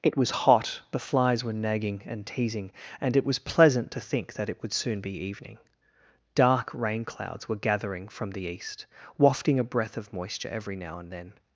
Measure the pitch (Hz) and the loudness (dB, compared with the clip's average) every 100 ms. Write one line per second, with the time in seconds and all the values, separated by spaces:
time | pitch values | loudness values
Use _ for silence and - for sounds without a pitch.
0 | 160 - 123 - - 117 - - _ 123 | 4 4 0 4 6 6 4 -10 _ -6
1 | - 135 127 120 120 110 110 110 104 98 | 0 2 4 2 -2 -2 0 0 0 -4
2 | - 113 101 - 117 110 95 - - - | -8 -10 -6 -2 -2 -2 -8 -12 -18 -4
3 | 135 131 135 131 - - 160 127 - 120 | 2 2 2 -2 -2 8 8 8 -2 -10
4 | - 131 95 - 107 92 110 - 127 104 | -4 -4 -4 -6 -6 -4 -6 -4 -2 -4
5 | 98 92 95 101 - 107 _ _ _ _ | -4 -6 -6 -8 -12 -18 _ _ _ _
6 | _ _ _ - 127 127 - 123 110 110 | _ _ _ 4 6 6 0 -4 -2 -2
7 | 113 - 101 113 - 107 110 104 104 90 | -6 -8 -8 -8 -6 -2 0 0 -2 -6
8 | 95 - 107 98 87 87 - - - - | -10 -8 -6 -6 -6 -8 -12 -14 -18 -20
9 | - - 139 135 - 135 120 123 110 - | -20 4 4 4 2 2 2 -2 -2 -6
10 | 104 92 90 - - 110 107 98 85 85 | -8 -8 -6 -8 -6 -6 -6 -8 -8 -10
11 | 87 90 90 - _ | -10 -12 -12 -18 _